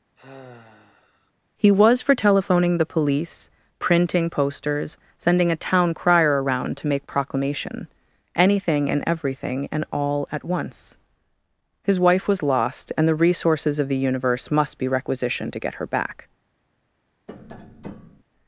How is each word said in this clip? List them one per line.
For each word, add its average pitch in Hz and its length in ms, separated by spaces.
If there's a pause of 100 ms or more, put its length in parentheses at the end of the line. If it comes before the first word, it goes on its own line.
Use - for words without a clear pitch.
(1600)
He 202 140
was 214 320
for 277 120
telephoning 180 640
the 165 80
police, 147 640 (300)
printing 175 500
posters, 147 720 (180)
sending 175 340
a 165 60
town 175 380
crier 160 480
around 135 340
to - 100
make 143 200
proclamation, 139 800 (480)
anything 175 560
and 143 160
everything, 135 640
and 151 200
all 143 400
at 151 140
once. 160 520 (840)
His 190 160
wife 180 300
was 196 140
lost, 131 540
and 160 120
the 160 60
resources 160 640
of 139 100
the 139 80
universe 127 540
must 147 260
be 135 100
requisitioned 127 680
to 117 60
get - 160
her - 120
back. - 420 (2250)